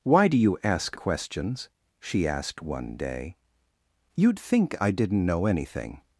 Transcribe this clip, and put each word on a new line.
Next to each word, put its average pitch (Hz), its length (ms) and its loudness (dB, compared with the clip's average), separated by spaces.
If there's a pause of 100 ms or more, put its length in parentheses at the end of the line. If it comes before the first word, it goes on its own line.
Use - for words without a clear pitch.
"Why 175 240 6
do 151 100 4
you 107 260 4
ask 95 340 -2
questions?" 90 760 -6 (300)
she 90 280 -2
asked 71 340 -6
one 65 360 -8
day." 65 400 -8 (800)
You'd 208 240 2
think - 420 0
I 101 100 2
didn't 98 340 0
know 87 220 2
anything." 67 540 -4 (200)